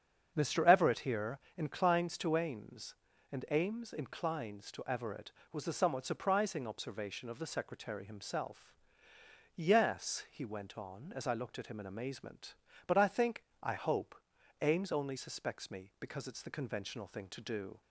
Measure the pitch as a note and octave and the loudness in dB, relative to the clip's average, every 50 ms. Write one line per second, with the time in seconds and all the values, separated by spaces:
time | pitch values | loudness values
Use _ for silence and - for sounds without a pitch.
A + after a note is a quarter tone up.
0 | _ _ _ _ _ _ _ D#3 D3 - - F3 D#3 E3 F#3 F3+ F3+ C3+ A2+ - | _ _ _ _ _ _ _ 0 0 2 2 6 10 10 10 10 10 4 4 2
1 | - C#3 A#2+ G#2 G#2 A2 C3+ - _ - _ - D#3+ D3 - - F#3 F3+ F3 F3 | 0 -2 0 0 0 -2 -4 -6 _ -16 _ -4 -4 -4 0 4 4 6 6 6
2 | F3 E3+ - - - E3+ D#3 D#3+ E3+ D#3+ B2 G#2 G#2 - - A2 - - - _ | 4 0 -2 -2 0 2 2 2 2 0 -4 -8 -10 -12 -14 -14 -14 -14 -14 _
3 | _ _ _ _ _ _ - C3 - - C#3+ D#3 E3+ G3+ A3 A#3 A#3 - - - | _ _ _ _ _ _ -6 -6 -2 2 2 2 2 2 -2 -6 -8 -6 -6 -6
4 | C3+ - - - - E3 E3 D#3 B2 G#2+ G#2 G2+ - - - - - - B2+ A#2 | -6 -6 -6 -2 0 0 0 0 -4 -4 -6 -8 -12 -12 -10 -8 -2 -2 -2 -2
5 | A#2+ A2 G2+ - - - _ - - _ - D#3 - F3 C#3+ - F3+ E3+ C#3+ C3 | -2 -4 -4 -6 -10 -14 _ -20 -20 _ -8 -4 -4 -4 2 4 4 4 4 0
6 | - - D#3 - - G3 F#3+ G3+ G#3+ G3+ - D#3 B2+ A2+ G#2+ - - B2 G2+ A2 | -2 -4 -6 -2 2 2 4 4 2 2 -2 -4 -4 -4 -6 -6 -8 -8 -4 -4
7 | G#2 G2+ - - - A#2 A#2 B2 D#3+ - - C#3+ - - A#2 - - B2 G#2+ G2 | -4 -4 -6 -8 -8 -8 -6 -6 -8 -4 -4 -4 -4 -4 -10 -10 -8 -8 -6 -6
8 | G2 G2 G#2+ G2+ - - - D#3+ - - - - - - _ _ _ _ _ _ | -8 -10 -12 -12 -8 -4 -4 -4 -4 -4 -10 -14 -20 -20 _ _ _ _ _ _
9 | - - - - - - - - - _ _ - D#3+ E3 G#3 A3+ G3+ B2 G2 - | -20 -20 -20 -20 -20 -20 -20 -20 -20 _ _ -2 6 8 8 8 8 6 2 -2
10 | - - - - - - - - C3+ G#2+ G#2 G#2 G2 G2 - A2+ G2+ F#2 F#2 G2+ | -4 -6 -6 -6 -8 -12 -8 -8 -6 -4 -4 -6 -6 -8 -8 -8 -8 -8 -10 -10
11 | B2+ F3+ - C3+ A#2+ C#3 A#2+ A2+ B2 A2+ - - A2+ - A#2 G#2+ G2+ F#2+ G2 A2 | -12 -8 -8 -4 -2 0 0 -2 -2 -6 -8 -10 -10 -8 -8 -8 -6 -6 -6 -4
12 | B2 C3+ C3+ - - - - - - - - _ _ _ - - - - F3 F#3+ | -4 -6 -6 -8 -12 -14 -14 -14 -16 -18 -18 _ _ _ -20 -16 -2 4 6 6
13 | G#3 G3 - - A#3+ A#3+ A3 - _ _ _ _ - B2 G#2+ - - E3 D3 G2+ | 6 6 6 2 2 2 2 -4 _ _ _ _ -4 -4 -4 0 2 2 2 2
14 | E2+ _ - - _ _ _ _ _ - _ _ D3+ D3 D#3+ F3+ G3 F#3 D#3+ D3 | 0 _ -12 -20 _ _ _ _ _ -20 _ _ 2 4 4 2 2 0 0 0
15 | C#3+ C#3 C3+ B2+ - C#3 - - - B2 A2 - - - A2 F#2+ F#2 G2 _ _ | 0 -2 -4 -6 -8 -10 -10 -4 -4 -4 -4 -4 -10 -8 -8 -10 -10 -12 _ _
16 | - - - D3 B2+ C3 A#2 - - A#2+ - - C#3 A2+ - G#2 G2 - - A#2+ | -10 -6 -6 -6 -6 -6 -10 -10 -10 -8 -6 -6 -4 -2 -4 -4 -4 -6 -8 -8
17 | G2+ - - G#2+ G2 F#2 - - A2 - A2+ G#2 G2 G2 G#2 - _ _ | -8 -6 -8 -8 -8 -8 -12 -10 -6 -4 -4 -4 -4 -6 -10 -14 _ _